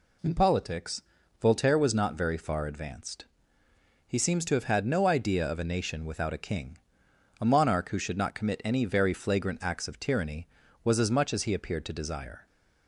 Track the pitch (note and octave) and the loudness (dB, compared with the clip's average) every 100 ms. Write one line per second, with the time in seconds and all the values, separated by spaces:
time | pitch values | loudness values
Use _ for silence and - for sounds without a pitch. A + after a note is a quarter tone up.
0 | _ _ D#3+ F3 F#3+ B2 - F2 - - | _ _ -2 4 4 4 0 -6 -6 -12
1 | _ _ _ _ A2+ A2 C3 D3+ C#3+ G#2+ | _ _ _ _ 4 6 4 4 4 4
2 | G2+ D#2+ E2 E2 - D#2 D2+ D2 D2+ - | 0 0 -2 -2 -4 -4 -4 -6 -10 -10
3 | - - - _ _ _ _ _ _ _ | -14 -16 -18 _ _ _ _ _ _ _
4 | _ A#2+ - F3 E3+ C3+ - G#2 G#2 E3+ | _ -2 0 -2 0 0 2 0 2 0
5 | G3 D#3 G#2 F#2 D#2 E2+ E2+ F2+ - D#2 | 2 2 0 0 0 -2 -2 -4 -4 -8
6 | D#2+ D#2 D#2+ D#2 - F#2+ B1+ E2+ _ _ | -8 -4 -4 -4 -6 -6 -6 -16 _ _
7 | _ _ _ _ A2 C#3+ D3 F2+ - G2 | _ _ _ _ 4 4 6 2 0 -4
8 | - F#2 F2+ - G#2+ F#2 G#2 C3 A2 G2 | -4 -2 -2 -2 -4 -2 -2 -2 2 2
9 | F#2+ F2 - G2 F#2+ D#2+ F2+ E2 - - | 2 0 0 0 0 -4 -4 -4 -8 -6
10 | - B2 D#2 D2+ - _ _ _ A#2+ A2+ | -2 -2 -2 -6 -10 _ _ _ 0 2
11 | A2 B2+ C#3+ A2 - F#2 - E2 D2+ D#2 | 4 2 0 -2 -2 -2 -2 -6 -4 -6
12 | D#2 D2+ B1 - _ _ _ _ | -6 -6 -10 -16 _ _ _ _